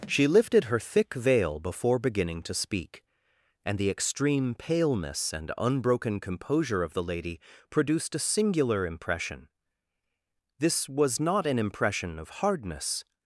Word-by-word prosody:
She 145 -6 +4
lifted 220 +5 +6
her 120 -1 0
thick 210 - +1
veil 125 - +2
before 120 +10 0
beginning 95 -10 -2
to - - -7
speak, - - -4 0.6
and 100 0 -2
the 100 0 +1
extreme 135 +4 0
paleness 140 - 0
and 80 0 -7
unbroken 125 -3 +1
composure 105 - -1
of 80 -2 -6
the 90 - -2
lady 85 -1 -6 0.3
produced 155 +2 0
a - - -2
singular 150 - +2
impression. 80 -2 -5 1.1
This 165 0 +2
was 140 -3 +2
not 175 +7 +1
an 140 -4 +1
impression 100 -5 -2
of 80 - -13
hardness. 100 - -1
120 Hz, 135 wpm, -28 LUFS, 90-150 Hz, 1.1 s, lifted